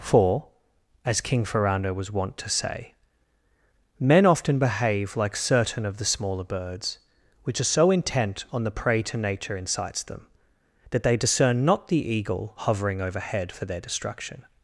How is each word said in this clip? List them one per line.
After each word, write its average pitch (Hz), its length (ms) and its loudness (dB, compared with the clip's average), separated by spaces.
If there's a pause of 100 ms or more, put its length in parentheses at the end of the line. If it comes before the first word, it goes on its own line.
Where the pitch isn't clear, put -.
For, 104 460 4 (580)
as 117 160 0
King 120 240 0
Ferrando 98 480 0
was 95 180 -6
wont 95 260 -4
to - 120 -12
say, - 460 -6 (1040)
men 151 260 8
often 151 340 4
behave 107 560 0
like 104 200 0
certain 117 500 0
of 101 120 -6
the 104 80 -6
smaller 95 380 -4
birds, 92 540 -8 (460)
which - 180 -4
are 123 40 0
so 170 260 6
intent 131 600 0
on 120 120 -2
the 110 80 -2
prey 113 320 0
to - 120 -6
nature 104 400 -4
incites 92 480 -6
them, - 240 -14 (640)
that 123 140 -2
they 120 120 4
discern 123 480 2
not 175 240 2
the 175 100 2
eagle 104 580 -4
hovering 101 440 -2
overhead 92 520 -4
for - 140 -8
their 90 140 -6
destruction. - 680 -10 (180)